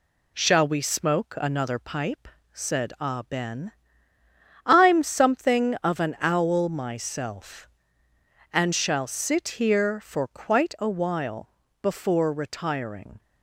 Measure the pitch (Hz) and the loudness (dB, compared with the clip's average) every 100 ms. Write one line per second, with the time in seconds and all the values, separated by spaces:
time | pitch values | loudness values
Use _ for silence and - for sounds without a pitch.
0 | _ _ _ - - 175 151 151 - - | _ _ _ -4 4 4 4 0 -2 -2
1 | 156 151 - - 143 143 131 123 - 151 | 0 0 -2 -6 -4 -2 -2 -6 -6 -6
2 | 156 294 - _ _ - - 143 120 - | -6 -6 -14 _ _ -12 -4 -2 -4 -6
3 | 143 127 120 131 117 120 190 _ _ _ | -6 -6 -6 -8 -6 -8 -10 _ _ _
4 | _ _ _ _ _ - - 339 370 339 | _ _ _ _ _ -10 4 8 8 6
5 | 294 - 262 254 - 240 247 247 165 175 | 2 4 4 4 2 2 0 0 -2 0
6 | 160 - 160 175 170 175 175 160 123 117 | -2 0 0 2 2 2 0 -2 -6 -6
7 | - - 120 101 - - - _ _ _ | -8 -6 -8 -10 -18 -20 -20 _ _ _
8 | _ _ _ _ _ 165 175 - - 143 | _ _ _ _ _ 0 2 0 0 -2
9 | 131 - - 311 - - 226 202 208 214 | -2 -6 -2 -2 -2 -2 2 2 0 -4
10 | - 165 131 - - 220 339 - 214 180 | -6 -6 -4 -8 0 2 2 -2 -4 -2
11 | 175 170 131 110 - _ _ _ 202 - | -2 -2 -4 -6 -14 _ _ _ -4 -2
12 | - 170 160 147 147 - 170 143 117 101 | 0 2 2 -2 -8 -6 -4 -4 -6 -10
13 | - 104 _ _ | -14 -20 _ _